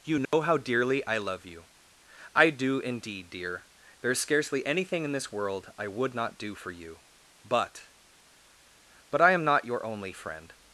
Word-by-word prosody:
You 155 Hz, 0 st, 0 dB
know 150 Hz, +3 st, +2 dB
how 165 Hz, +1 st, +3 dB
dearly 130 Hz, 0 st, +1 dB
I 110 Hz, 0 st, +1 dB
love 95 Hz, -2 st, -5 dB
you. 85 Hz, -2 st, -17 dB, 0.7 s
I 160 Hz, +1 st, +9 dB
do, 135 Hz, -1 st, -1 dB
indeed, 110 Hz, -8 st, -7 dB
dear. 90 Hz, -1 st, -8 dB, 0.3 s
There 120 Hz, -, 0 dB
is 125 Hz, -, +2 dB
scarcely 145 Hz, -2 st, +1 dB
anything 180 Hz, +2 st, 0 dB
in 145 Hz, -, -3 dB
this 135 Hz, -4 st, -4 dB
world 100 Hz, -2 st, -5 dB
I 105 Hz, -, -5 dB
would 130 Hz, +6 st, -3 dB
not 115 Hz, -1 st, -4 dB
do 105 Hz, -2 st, -9 dB
for 90 Hz, -, -10 dB
you. 85 Hz, -2 st, -16 dB, 0.4 s
But -, -, -2 dB, 1.2 s
But 145 Hz, -, 0 dB
I -, -, +10 dB
am 175 Hz, -3 st, +3 dB
not 145 Hz, -5 st, +4 dB
your 120 Hz, -2 st, -4 dB
only 100 Hz, -4 st, -8 dB
friend. 80 Hz, +1 st, -12 dB
120 Hz, 180 wpm, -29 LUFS, 95-145 Hz, 1.2 s, I